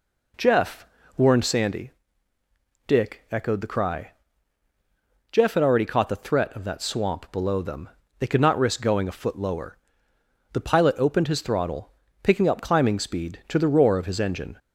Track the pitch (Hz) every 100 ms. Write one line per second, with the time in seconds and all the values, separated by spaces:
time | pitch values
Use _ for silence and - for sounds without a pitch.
0 | _ _ _ - 247 208 90 - - _
1 | _ - 131 127 117 120 107 90 127 _
2 | _ _ _ _ _ _ _ _ - 131
3 | 107 - _ 113 - 107 104 - 95 82
4 | - _ _ _ _ _ _ _ _ _
5 | _ _ _ - 226 175 143 120 110 120
6 | 107 - - 143 113 107 95 - - 120
7 | 101 80 - 95 95 98 87 71 92 _
8 | _ _ - 131 151 - 123 - 110 104
9 | 92 - 120 - 98 82 - - _ _
10 | _ _ _ _ _ - - 165 165 -
11 | 139 180 160 147 - 101 87 73 - _
12 | _ _ - 190 185 - - 165 123 101
13 | - 87 82 - - 156 156 147 127 95
14 | 90 95 101 87 64 - _